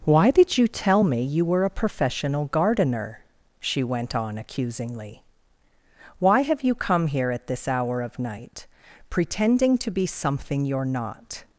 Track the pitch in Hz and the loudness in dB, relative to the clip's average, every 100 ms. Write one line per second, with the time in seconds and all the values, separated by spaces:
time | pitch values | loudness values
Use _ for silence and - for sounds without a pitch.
0 | - 151 202 370 359 - 233 - 202 196 | 4 4 6 6 4 4 2 2 2 4
1 | 196 120 131 156 170 180 190 - 214 - | 4 2 0 0 0 0 0 -2 -4 0
2 | 131 - 143 147 143 156 190 226 147 117 | -2 -2 -2 -2 -2 0 2 2 0 0
3 | 107 110 _ _ _ _ - 143 123 123 | -6 -12 _ _ _ _ -6 -2 -2 -4
4 | 123 120 110 107 107 - 123 117 117 120 | -4 -4 -4 -8 -8 -6 -4 -4 -8 -10
5 | 107 95 _ _ _ _ _ _ _ _ | -14 -18 _ _ _ _ _ _ _ _
6 | - - 185 220 277 294 254 247 - 175 | -20 0 4 4 2 0 0 -2 0 2
7 | 165 139 127 120 - 123 - 127 120 123 | 2 0 0 -2 -4 -6 -2 -2 -2 -2
8 | 120 - 123 104 120 - - _ - - | -6 -6 -8 -8 -14 -18 -20 _ -20 -20
9 | - - 170 - 214 247 262 254 - 180 | -6 -4 -2 0 2 4 4 2 0 -2
10 | 185 - 151 139 - 139 139 135 131 131 | -2 -2 -2 -4 -4 -2 -2 -2 -2 -4
11 | 110 - - - - | -6 -10 -14 -16 -16